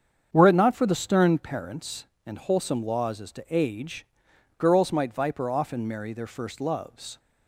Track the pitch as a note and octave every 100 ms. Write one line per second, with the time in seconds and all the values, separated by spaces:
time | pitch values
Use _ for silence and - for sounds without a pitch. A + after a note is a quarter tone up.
0 | _ _ _ D#3+ F#3+ F3+ A3+ - A#3 E3+
1 | - G3 F3 E3 - A#2+ F2 C3 - -
2 | - _ - G#2 - F#3 - B2+ A2 A2+
3 | A#2 G#2+ G2 - - E3 C#3 G#2+ D#3 -
4 | _ _ _ _ _ _ E3 F3+ F#3 D#3
5 | C3+ A2 C#3+ D3 B2 C3 D#3 B2 A2 G#2+
6 | G#2+ A2+ A#2 - A2+ - C#3 C#3+ - _
7 | - - _ _